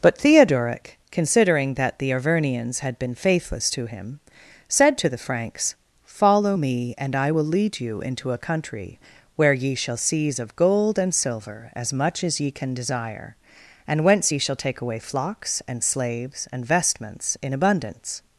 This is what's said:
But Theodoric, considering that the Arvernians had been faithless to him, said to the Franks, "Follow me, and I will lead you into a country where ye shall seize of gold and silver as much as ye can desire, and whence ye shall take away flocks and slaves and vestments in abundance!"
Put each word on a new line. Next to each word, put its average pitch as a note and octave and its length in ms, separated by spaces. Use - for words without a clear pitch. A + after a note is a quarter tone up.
But F3 160
Theodoric, D3 800
considering D#3 640
that C3 240
the C3+ 120
Arvernians C3 680
had C3 180
been B2 160
faithless - 580
to B2 140
him, A2 340
said - 300
to E3 120
the B2 80
Franks, - 580
"Follow G3+ 520
me, B2 420
and C3+ 180
I C#3 160
will D#3 160
lead G3 340
you A2 220
into B2+ 300
a A#2+ 60
country A2+ 600
where D3 180
ye C3 200
shall A#2+ 220
seize D3+ 420
of A2+ 160
gold G3+ 440
and F#3 160
silver A2+ 600
as A#2+ 180
much C#3+ 300
as E3+ 180
ye C#3+ 100
can C3 240
desire, A#2 640
and D#3 180
whence F#3+ 280
ye D3 80
shall C3+ 180
take - 240
away A#2 180
flocks - 680
and A#2+ 160
slaves B2 680
and B2+ 140
vestments - 760
in C3+ 120
abundance!" C#3+ 720